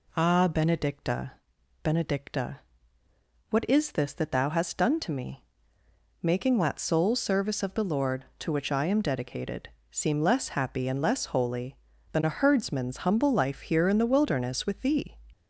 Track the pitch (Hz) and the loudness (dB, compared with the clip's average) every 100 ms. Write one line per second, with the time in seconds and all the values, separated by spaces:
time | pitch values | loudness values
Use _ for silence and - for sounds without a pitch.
0 | _ - 170 180 180 156 160 165 143 - | _ 0 2 4 4 4 2 2 0 -4
1 | - 123 127 - _ _ _ _ 160 160 | -4 -4 -6 -12 _ _ _ _ 0 0
2 | 160 139 - 139 123 139 _ _ _ _ | 0 -4 -4 -6 -6 -8 _ _ _ _
3 | _ _ _ _ _ 220 - 285 302 - | _ _ _ _ _ -2 2 0 2 -2
4 | 143 - 156 127 139 165 175 - 190 320 | -2 -4 -2 -2 0 -2 -4 0 0 0
5 | - 139 131 135 _ _ _ _ _ _ | -2 -6 -6 -12 _ _ _ _ _ _
6 | _ _ 165 185 262 240 156 - - 160 | _ _ 0 0 2 2 0 -2 0 2
7 | 185 240 - 196 196 208 190 - 202 143 | 2 0 0 0 0 -4 -4 -2 -2 0
8 | 135 131 - _ - 147 - 139 156 214 | 0 -2 -8 _ -4 -2 -2 -2 2 0
9 | 196 131 123 127 123 120 - - _ - | 0 -2 -4 -8 -6 -8 -12 -20 _ -4
10 | 156 147 160 262 - - 131 131 127 135 | 0 2 2 2 -2 -4 -4 -2 -2 0
11 | 160 262 - 135 123 123 127 - _ _ | 0 -2 -2 0 0 -2 -6 -12 _ _
12 | _ 156 156 - 277 285 - 135 123 - | _ -2 -2 2 4 4 2 -2 -2 -2
13 | 180 220 285 226 135 - - 160 175 208 | 0 2 2 2 0 -4 0 2 4 2
14 | 233 269 294 135 123 131 - 196 262 302 | 4 2 2 0 -2 -4 -4 -2 0 0
15 | - - - - | -2 -14 -20 -20